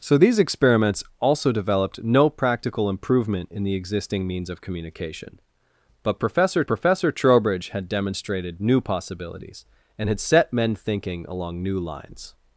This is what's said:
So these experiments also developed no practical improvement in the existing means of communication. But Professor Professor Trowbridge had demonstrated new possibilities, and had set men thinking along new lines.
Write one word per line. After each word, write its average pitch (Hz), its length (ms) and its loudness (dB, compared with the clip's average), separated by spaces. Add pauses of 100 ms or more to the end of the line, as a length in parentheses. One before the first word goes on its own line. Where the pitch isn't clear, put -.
So 147 140 4
these 214 220 6
experiments 117 640 2 (160)
also 139 320 2
developed 95 520 -2
no 127 240 4
practical 120 640 -2
improvement 101 600 0
in 101 120 -6
the 98 120 0
existing 95 500 -4
means 90 240 -6
of 87 100 -10
communication. 82 800 -10 (640)
But 107 180 -2
Professor 170 480 0
Professor 170 440 0
Trowbridge 110 600 2
had 98 160 -6
demonstrated 95 760 -4
new 123 180 4
possibilities, 90 880 -8 (320)
and 110 100 -2
had 104 140 -2
set 160 320 2
men 113 200 0
thinking 95 540 -6
along 87 340 -6
new 95 160 -2
lines. - 560 -10 (220)